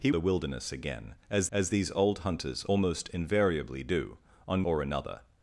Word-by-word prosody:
He 140 - +5
the - - +3
wilderness 80 -8 -1
again, - - -7 0.2
as 100 -3 +3
as 100 -3 +2
these 100 -1 +1
old 100 +1 +3
hunters 80 -9 -3
almost 95 -4 +2
invariably 85 -7 +1
do, 60 - -2 0.3
on 95 0 +1
or 80 -4 +2
another. 70 -1 -4
90 Hz, 165 wpm, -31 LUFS, 75-100 Hz, 0.3 s, He